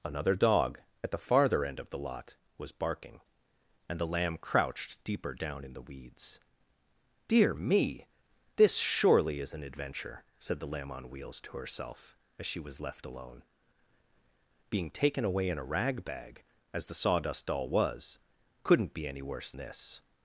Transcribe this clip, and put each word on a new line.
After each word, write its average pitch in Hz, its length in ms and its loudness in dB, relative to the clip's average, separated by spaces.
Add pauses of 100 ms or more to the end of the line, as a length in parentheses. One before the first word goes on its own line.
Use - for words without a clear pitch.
Another 82 300 0
dog, 95 460 4 (240)
at - 80 -4
the 98 60 -4
farther 120 460 4
end 69 160 -4
of 62 120 -10
the - 80 -6
lot, 65 360 -8 (220)
was 71 140 -8
barking, 80 480 -6 (680)
and 85 120 -4
the 85 80 2
Lamb 85 340 0
crouched - 640 0
deeper 73 320 -4
down 71 280 -6
in 65 100 -12
the 65 80 -12
weeds. 65 580 -12 (880)
"Dear 208 260 8
me! 90 560 2 (480)
this 214 220 8
surely 80 640 6
is 69 120 -4
an 78 80 -6
adventure," 69 600 -8 (140)
said 80 240 -4
the 78 60 -6
Lamb 71 220 -4
on 65 200 -8
Wheels 67 320 -8
to - 160 -10
herself, - 600 -6 (200)
as - 80 -8
she - 160 -4
was 73 180 -8
left 71 260 -6
alone. 64 380 -10 (1300)
"Being 87 200 -2
taken 139 360 0
away 95 240 2
in 82 80 0
a 65 80 -6
rag 107 400 -2
bag, 117 380 -10 (300)
as - 120 -4
the 92 80 -8
Sawdust 78 540 2
Doll 69 200 -2
was, 76 520 0 (440)
couldn't 123 300 4
be 76 120 -4
any 69 160 -6
worse 67 340 -6
this. - 460 -8 (220)